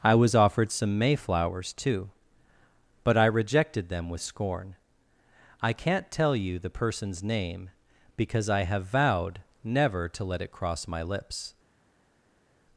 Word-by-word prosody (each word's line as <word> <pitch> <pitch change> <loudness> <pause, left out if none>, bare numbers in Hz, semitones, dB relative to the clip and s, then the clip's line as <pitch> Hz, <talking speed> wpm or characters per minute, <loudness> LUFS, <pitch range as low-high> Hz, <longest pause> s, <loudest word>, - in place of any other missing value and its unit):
I 110 +1 +8
was 120 0 +6
offered 110 0 +6
some 105 -2 0
Mayflowers 90 -8 +1
too, 130 -8 -2 0.9
but 115 -1 +4
I 110 - +8
rejected 115 - +2
them 85 -2 -5
with 85 0 -8
scorn. 95 0 -6 0.9
I 115 +1 +2
can't 170 +10 -1
tell 155 -3 +2
you 95 -5 -3
the 90 +1 -8
person's 105 -5 -4
name 95 -4 -4 0.5
because 110 -1 -1
I 100 -1 +3
have 95 +1 -2
vowed 95 -6 +1 0.2
never 115 -8 +1
to 95 - -8
let 90 -2 -4
it - - -8
cross 85 -4 -5
my 85 -1 -5
lips. 100 +4 -7
100 Hz, 140 wpm, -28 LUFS, 90-115 Hz, 0.9 s, I